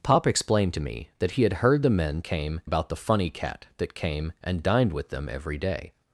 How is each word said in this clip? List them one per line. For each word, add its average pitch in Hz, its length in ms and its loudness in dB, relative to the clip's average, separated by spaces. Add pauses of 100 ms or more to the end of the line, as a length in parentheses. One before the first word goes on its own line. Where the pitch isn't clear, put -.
Pop - 220 4
explained 104 480 2
to - 60 -4
me 62 300 -6 (100)
that 92 120 0
he 131 120 2
had 104 180 2
heard 139 220 4
the 135 80 4
men 82 320 2
came 78 440 -4
about 80 240 -2
the 82 80 -4
funny 101 320 0
cat - 380 -8 (100)
that - 160 -6
came 80 400 -4 (100)
and 90 200 -2
dined 104 320 4
with 71 160 -6
them 69 180 -6
every 73 300 -6
day. 87 340 -4 (220)